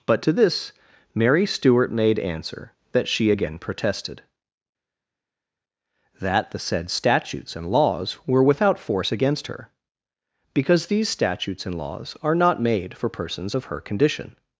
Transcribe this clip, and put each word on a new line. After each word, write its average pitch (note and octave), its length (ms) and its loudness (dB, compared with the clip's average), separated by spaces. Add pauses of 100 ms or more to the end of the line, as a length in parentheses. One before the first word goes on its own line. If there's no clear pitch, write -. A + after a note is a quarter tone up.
But A2+ 180 2
to D#3 100 2
this - 380 0 (420)
Mary C3 320 4
Stuart B2 460 2
made A2 280 2
answer - 520 -6 (220)
that B2 140 0
she G#2+ 240 2
again E2+ 280 0
protested; - 640 -6 (2000)
that F#2+ 300 0
the - 80 -8
said F2 320 -4
statutes - 680 -2
and E2+ 140 -8
laws G#2 560 0
were B2+ 160 4
without C#3+ 380 4
force F#2 320 -2
against C3 340 -2
her, - 240 -14 (840)
because E3+ 320 2
these G#3+ 200 0
statutes F#2+ 600 -4
and F2 100 -4
laws E2 460 -8
are D#3 100 2
not F3 260 2
made A2 380 0
for A#2 140 -4
persons F2+ 440 -6
of C3 120 -4
her C#2+ 160 -8
condition. - 560 -2 (240)